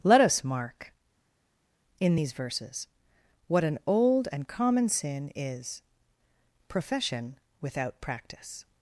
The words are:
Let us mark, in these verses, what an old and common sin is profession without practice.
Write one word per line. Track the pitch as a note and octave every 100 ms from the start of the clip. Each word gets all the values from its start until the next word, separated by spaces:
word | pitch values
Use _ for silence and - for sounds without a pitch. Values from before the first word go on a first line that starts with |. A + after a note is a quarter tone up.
Let | F3+ B3+
us | A#3 -
mark, | C3+ B2+ A#2+ _ - _ _ _ _ _ _ _ _ _ _ _
in | F3+
these | E3 C#3+
verses, | - B2 - A2+ - - _ _ _ _ _ _
what | F3
an | D#3+ D3+
old | - G#3 B3 C4 B3
and | C#3+ C#3+
common | - B3 B3 A#3
sin | - D3 C#3 C#3+
is | - C3+ B2+ B2 - _ _ _ _ _ _ _ _ _
profession | F#3+ - C4+ - A#2+ A#2+ C3 _ _
without | C#3 C#3 B2+ -
practice. | - A#2+ _ - - - - _